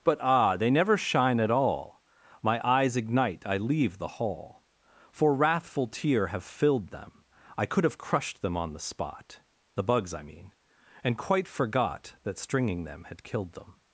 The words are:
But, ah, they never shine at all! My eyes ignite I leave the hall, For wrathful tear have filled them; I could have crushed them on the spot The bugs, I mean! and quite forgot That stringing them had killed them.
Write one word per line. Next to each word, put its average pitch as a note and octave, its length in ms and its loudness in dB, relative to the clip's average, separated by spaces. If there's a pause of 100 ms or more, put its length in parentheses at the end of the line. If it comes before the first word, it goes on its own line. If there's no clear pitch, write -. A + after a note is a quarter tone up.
But, D#3 180 4
ah, B2 360 4
they A2+ 140 2
never F#3+ 260 4
shine B2+ 420 2
at A2 120 2
all! A#2 500 0 (400)
My A2+ 220 0
eyes B2+ 320 2
ignite A#2 500 0
I G2 120 0
leave A2+ 400 0
the - 220 -8
hall, G2 440 -6 (480)
For D3+ 220 4
wrathful D3 540 0
tear A#2 400 0
have F#2 160 -6
filled C#3 460 0
them; - 360 -18 (320)
I A2 80 0
could - 180 0
have D#3 140 0
crushed - 440 -4
them F2 140 -2
on E2 180 -4
the D#2 60 -12
spot - 640 -10 (340)
The G2+ 80 -2
bugs, G#2 300 0
I D#2 80 -10
mean! E2+ 320 -18 (500)
and A#2 140 0
quite F#3+ 300 0
forgot A2+ 760 -2
That G2 140 -6
stringing G#2 460 -2
them D#2 220 -14
had - 180 -16
killed F#2+ 300 -8
them. - 260 -18 (140)